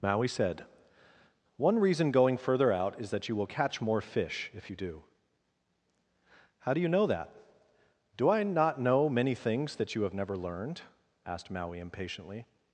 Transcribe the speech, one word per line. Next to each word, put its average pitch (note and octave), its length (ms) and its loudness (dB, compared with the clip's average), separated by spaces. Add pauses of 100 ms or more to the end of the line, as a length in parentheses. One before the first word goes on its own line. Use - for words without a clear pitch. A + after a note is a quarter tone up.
Maui G2+ 260 0
said:" F#2 380 -2 (920)
One G3 200 2
reason E3+ 340 4
going B2+ 260 6
further C3 340 4
out F#2+ 280 0
is G#2 120 -6
that G#2 180 -4
you A2+ 60 0
will G#2 120 0
catch - 360 -2
more A2 180 0
fish - 540 -4
if G2 180 -14
you F#2+ 60 -8
do."" F2 300 -8 (1600)
How B2+ 140 -2
do D#3+ 80 0
you E3+ 80 0
know F#3+ 180 2
that?" F2 220 -2 (880)
"Do C3 120 4
I G#3+ 140 2
not D#3+ 360 2
know C3 300 4
many B2 260 2
things B2 400 -2
that - 200 -4
you A2 80 0
have F#2+ 100 -2
never G2 220 -4
learned?" F2+ 460 -8 (440)
asked - 240 -10
Maui F2 300 -8
impatiently. F#2 680 -10 (280)